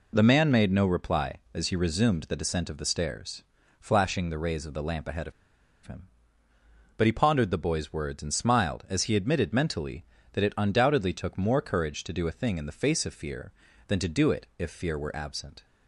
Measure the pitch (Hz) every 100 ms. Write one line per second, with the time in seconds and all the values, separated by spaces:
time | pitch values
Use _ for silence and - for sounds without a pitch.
0 | _ 110 110 139 156 123 104 98 98 87
1 | - 82 69 - _ 85 82 92 87 80
2 | 120 85 - 76 80 92 80 76 - -
3 | 80 57 90 - _ _ _ _ - 107
4 | 95 - 87 78 85 80 76 73 76 80
5 | 69 78 69 _ _ _ _ _ - 113
6 | 92 _ _ _ _ _ _ - _ -
7 | 113 110 151 147 107 87 87 80 76 78
8 | 73 71 76 - 113 120 85 60 - 92
9 | - 104 101 156 90 117 156 - 71 60
10 | - _ _ - 101 - 104 98 127 147
11 | 92 85 90 - 101 135 - 92 78 73
12 | - 85 82 - 123 85 73 - 135 156
13 | - - 76 64 62 _ _ _ - 98
14 | 90 80 147 95 - - 85 - 85 76
15 | 73 - 73 - 71 67 _ _